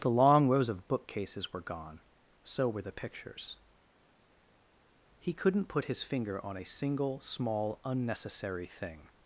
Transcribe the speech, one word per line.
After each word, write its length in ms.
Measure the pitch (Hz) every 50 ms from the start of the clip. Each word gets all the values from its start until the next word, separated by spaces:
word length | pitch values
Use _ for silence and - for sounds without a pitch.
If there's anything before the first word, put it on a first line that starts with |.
The 80 | - 131
long 380 | 117 120 131 139 147 151 147
rows 240 | 127 127 139 131 113
of 180 | 101 90 -
bookcases 640 | _ 135 123 - - - 107 98 - - 101 92 -
were 80 | - 90
gone, 400 | 85 - 87 82 78 80 78 80 _ _ _ _ _ _ _ _
so 280 | _ - - - 131 120
were 120 | 107 104
the 100 | 92 98
pictures. 640 | - - - - - - - - - - - - - _ _ _ _ _ _ _ _ _ _ _ _ _ _ _ _ _ _ _ _ _ _ _ _ _ _ _ _ _ _ _ _ _
He 120 | - 180
could 240 | 165 - - 190 180
n't 120 | 156 - -
put 160 | - 151 -
his 180 | - 123 -
finger 420 | - - 143 131 113 104 98 98 -
on 120 | 101 98
a 100 | 92 90
single 560 | - - - 143 143 143 135 139 135 131 135
small 600 | - - - - 127 117 110 107 107 107 - - -
unnecessary 840 | 135 131 131 123 117 107 - - 107 - - - 98 92 87 87
thing. 440 | - - - 101 87 80 76 - - _ _ _